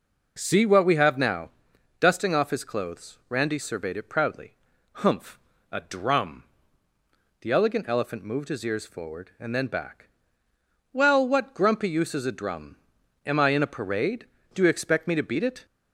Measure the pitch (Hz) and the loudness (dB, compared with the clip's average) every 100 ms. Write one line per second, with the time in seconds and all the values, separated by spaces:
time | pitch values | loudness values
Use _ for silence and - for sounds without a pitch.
0 | _ _ _ - - 190 226 196 180 156 | _ _ _ -10 2 2 6 6 6 6
1 | 151 131 123 90 80 _ _ _ _ _ | 4 4 0 0 -8 _ _ _ _ _
2 | 170 175 196 151 139 135 - 110 90 87 | 2 4 0 0 0 -4 -4 -6 -6 -10
3 | - - _ 123 151 147 - 104 95 92 | -18 -20 _ -2 -2 -2 -6 -6 -4 -6
4 | - - 139 - - _ _ _ _ - | -4 -2 -2 -4 -20 _ _ _ _ -2
5 | 202 95 - - _ _ _ 101 - 92 | 0 0 -8 -20 _ _ _ -12 -10 -6
6 | 107 139 107 67 _ _ _ _ _ _ | 0 0 0 -12 _ _ _ _ _ _
7 | _ _ _ _ 110 143 214 - - 120 | _ _ _ _ 0 2 2 -2 -2 -2
8 | 117 113 101 127 147 135 117 107 - - | -2 -8 -6 -8 -6 -8 -4 -6 -6 -12
9 | 82 80 92 _ 117 123 131 90 71 - | -12 -12 -14 _ -6 -4 -4 -6 -8 -18
10 | _ _ _ _ _ _ _ _ _ 254 | _ _ _ _ _ _ _ _ _ 0
11 | 285 277 254 277 233 - 202 214 202 156 | 4 4 4 0 0 0 2 2 0 0
12 | 165 147 127 98 101 82 73 - _ _ | -2 -2 -4 -6 -8 -8 -12 -20 _ _
13 | _ _ - 147 139 143 143 - 98 98 | _ _ -2 2 2 2 0 -4 -4 -2
14 | 151 240 - _ _ - 175 160 - 160 | -2 -4 -14 _ _ 2 2 2 0 0
15 | - 160 - 127 247 254 - _ _ | 0 -2 -2 -2 -2 -6 -20 _ _